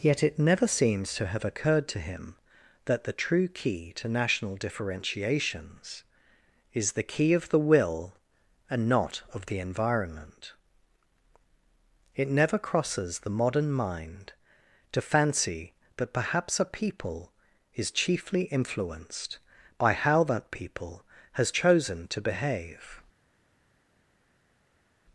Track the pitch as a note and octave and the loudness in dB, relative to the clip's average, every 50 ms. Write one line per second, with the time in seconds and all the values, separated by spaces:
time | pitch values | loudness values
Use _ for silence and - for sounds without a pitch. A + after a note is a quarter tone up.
0 | - D3+ C#3+ - D#3 D3+ - - D3+ D#3+ F#3 - B3 A3 - - C3+ A2+ G#2 G2 | 6 4 4 4 2 0 2 4 4 4 6 4 4 0 4 4 4 4 4 0
1 | G2 - - - A2 F2+ G2+ A2 - G#2 - - - D3+ D#3 D#3 - - - G#2 | -2 -6 -4 -4 -4 -2 -2 -4 -4 -4 -6 0 2 4 4 4 2 -2 -6 -6
2 | D#2 F#2+ F#2 E2 D#2+ D#2+ - _ _ _ _ - - _ _ _ _ - B2 A#2 | -6 -6 -10 -10 -12 -14 -16 _ _ _ _ -20 -20 _ _ _ _ -2 -2 0
3 | - - - - - - E3+ F3 F#3 F3+ - - - C3 G2 E2+ E2+ F2 - - | -2 -6 -6 -4 0 2 2 2 2 0 -4 -4 -2 -2 -2 -2 -8 -12 -12 -8
4 | - A2+ A2+ A#2+ A#2+ A2+ - - A#2+ G2+ G2 F#2+ - G2+ - - G#2+ G2 F#2 F#2+ | -4 -2 0 0 2 2 0 0 -2 -6 -6 -6 -6 -8 -6 -4 -6 -4 -4 -4
5 | F#2+ - - G2+ G2+ A2 C#3 D3+ - - - E2 D#2 E2 E2+ - - - - - | -6 -6 -6 -4 -2 -2 0 0 -2 -4 -6 -8 -14 -16 -20 -18 -16 -16 -16 -16
6 | _ _ _ _ _ _ _ _ _ _ _ _ _ _ _ A#2+ G#2 G#2 - A2+ | _ _ _ _ _ _ _ _ _ _ _ _ _ _ _ -2 -2 0 -2 -2
7 | G#2+ - - - D3+ D#3+ E3+ E3+ - - - D#3 D3+ D3+ D#3 C#3+ G#2+ E2+ D#2+ D#2+ | -4 -4 0 2 4 4 4 2 2 2 2 2 6 6 6 6 6 2 -2 -6
8 | F2 F#2 - _ _ _ _ _ _ _ _ _ _ _ C3+ A#2+ A2 A#2 B2+ A#2 | -8 -12 -16 _ _ _ _ _ _ _ _ _ _ _ -2 0 4 4 4 4
9 | F2 - - - - - - G2+ F#2+ - G#2 F#2+ F#2 F#2 F#2 G#2+ A2 A#2 A#2+ A2+ | 4 0 -4 -12 -14 -12 -14 -14 -8 -6 -6 -6 -6 -6 -2 -2 0 0 0 0
10 | G2 E2+ D#2+ D#2 D2+ D#2 _ _ - - - _ _ _ _ _ _ _ _ _ | -2 -4 -8 -14 -16 -18 _ _ -20 -20 -20 _ _ _ _ _ _ _ _ _
11 | _ _ _ _ _ _ _ _ _ _ _ _ _ _ _ _ _ _ _ _ | _ _ _ _ _ _ _ _ _ _ _ _ _ _ _ _ _ _ _ _
12 | _ _ _ - C#3 C#3 C#3 D3+ D3+ D#3 - G#3 - - - E3+ C#3+ - - - | _ _ _ -4 -2 2 4 4 4 4 2 -2 -2 0 0 0 0 0 -4 -4
13 | F#2+ F2 E2+ - - G#2 G2+ A2 A#2 B2+ B2 D3 D3+ D3 C#3 C3 A#2 F#2+ F2 E2 | -4 -4 -6 -6 -4 -4 0 2 2 2 2 2 0 0 0 0 -2 -2 -4 -6
14 | D#2+ D#2+ F2 G2 G2 - - _ _ _ _ _ _ _ _ _ _ _ - C3+ | -8 -12 -14 -16 -20 -20 -20 _ _ _ _ _ _ _ _ _ _ _ -4 -4
15 | - - - D3+ D3 D3+ C#3 - - G2+ E2+ D#2+ E2+ - _ _ _ _ _ - | -2 2 4 4 4 4 2 0 -2 -2 -4 -8 -10 -14 _ _ _ _ _ -8
16 | B2+ - - B2 A2+ - - E3+ - - - - F#3 - - - A3 G3+ - - | -8 -4 -4 -4 -4 -2 -2 -4 -2 -2 -2 -2 -2 -2 -2 -4 -4 -4 -4 -6
17 | - F#2 D#2+ E2 F2 _ _ _ _ _ _ _ _ _ _ - G#2 - - - | -8 -8 -8 -8 -12 _ _ _ _ _ _ _ _ _ _ -4 -4 -2 -2 -2
18 | - - F3+ - - - - F3+ F#3 - D3 C3 B2 - - A2+ F#2+ E2+ D#2+ D#2+ | 0 2 0 0 0 -2 -2 -2 -2 0 0 0 0 0 -2 -4 -4 -4 -6 -12
19 | E2 - - - - - - - _ _ _ - - - _ _ A#2 A2+ G2 - | -14 -14 -12 -12 -10 -12 -14 -16 _ _ _ -20 -20 -20 _ _ 2 4 4 4
20 | - D3 D3+ E3 E3 D3 B2 G#2+ - _ - - F2+ - _ - F2 E2+ D#2 - | 2 4 4 4 4 4 0 -2 -4 _ -12 -12 -12 -12 _ -10 -10 -10 -12 -16
21 | _ _ - - - _ _ - A#2+ - - - - F3 F3+ E3+ C#3 - F#2 E2 | _ _ -20 -20 -20 _ _ -2 -2 0 0 2 6 6 6 6 4 -2 -8 -8
22 | E2+ - - G#2+ G2+ A2 G2 F#2 C3 C#3+ B2+ F#2 E2 E2+ - - - - - - | -8 -8 -8 -4 -4 -4 -4 -2 -2 -2 -4 -4 -6 -10 -16 -18 -18 -20 -20 -20
23 | - _ _ _ _ _ _ _ _ _ _ _ _ _ _ _ _ _ _ _ | -20 _ _ _ _ _ _ _ _ _ _ _ _ _ _ _ _ _ _ _
24 | _ _ _ _ _ _ _ _ _ _ _ _ _ _ _ _ _ _ _ _ | _ _ _ _ _ _ _ _ _ _ _ _ _ _ _ _ _ _ _ _
25 | _ - | _ -20